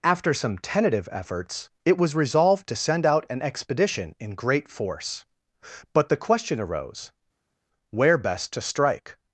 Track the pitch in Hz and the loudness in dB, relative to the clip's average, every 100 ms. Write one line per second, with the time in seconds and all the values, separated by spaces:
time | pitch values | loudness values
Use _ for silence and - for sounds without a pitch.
0 | 165 175 170 139 120 95 - 196 214 107 | 2 2 0 0 -2 -4 -2 0 2 0
1 | 90 104 92 90 90 - - _ 165 185 | -4 -10 -6 -8 -8 -12 -14 _ 2 4
2 | 170 151 139 156 175 196 - 113 - 165 | 2 2 2 4 4 2 -2 -4 -2 2
3 | 156 151 - 127 135 - - 127 202 - | 4 2 0 -6 -4 -8 -6 0 0 0
4 | 82 - 104 95 120 143 - - 101 76 | -8 -10 -10 -4 0 0 -2 -6 -6 -4
5 | - - _ _ _ _ - - - 156 | -8 -12 _ _ _ _ -20 -20 0 2
6 | 143 - - 226 - 131 92 80 65 - | 2 0 2 0 0 -4 -2 -6 -6 -14
7 | - _ _ _ _ _ _ _ _ 107 | -18 _ _ _ _ _ _ _ _ 2
8 | 143 165 101 90 - - - - 143 101 | 4 4 0 -4 -6 -8 -6 2 2 0
9 | - - _ | -10 -20 _